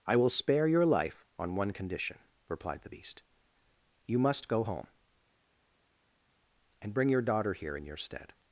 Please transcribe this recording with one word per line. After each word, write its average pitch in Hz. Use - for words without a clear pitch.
I 107
will 123
spare 147
your 170
life 82
on 87
one 101
condition," 92
replied 76
the -
Beast. -
"You 117
must 139
go 113
home, 98
and 104
bring 131
your 131
daughter 107
here 76
in 73
your 73
stead. -